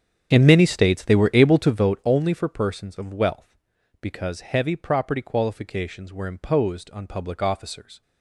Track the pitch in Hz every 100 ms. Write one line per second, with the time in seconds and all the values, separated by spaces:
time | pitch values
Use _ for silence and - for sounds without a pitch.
0 | _ _ _ 127 139 160 180 - 95 92
1 | - 107 104 117 139 156 147 107 101 98
2 | 120 135 165 175 160 - 104 - 98 95
3 | 98 98 101 - _ _ _ _ _ _
4 | 101 - 92 87 - 127 131 170 - 139
5 | - 135 - 120 113 - 101 98 87 -
6 | 95 95 95 90 - 156 104 87 - 104
7 | 98 98 87 87 98 98 - - _ -
8 | _ _